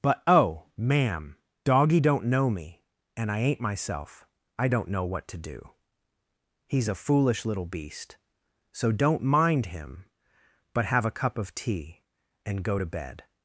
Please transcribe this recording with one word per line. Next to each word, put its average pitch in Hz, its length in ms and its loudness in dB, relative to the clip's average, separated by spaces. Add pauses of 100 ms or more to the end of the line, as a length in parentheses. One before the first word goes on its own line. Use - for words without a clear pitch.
But, 139 240 0
oh, 110 420 4 (100)
ma'am! 107 600 0 (260)
doggy 151 360 6
don't 139 260 2
know 131 240 2
me; 87 340 -6 (320)
and 110 160 -4
I 107 80 -2
ain't 135 200 0
myself, 98 640 -6 (320)
I 127 100 0
don't 113 200 0
know 95 160 -2
what 90 240 -6
to - 100 -12
do." 80 340 -12 (960)
"He's 127 200 0
a 101 60 -2
foolish 135 520 2
little 95 200 -2
beast; 80 520 -12 (560)
so 117 180 0
don't 139 320 0
mind 147 440 2
him, 82 420 -12 (640)
but 113 140 0
have 120 180 2
a 113 60 0
cup - 260 -4
of 104 180 -6
tea, 82 480 -6 (420)
and 98 200 -4
go 101 140 0
to 95 80 -2
bed. 76 400 -10 (200)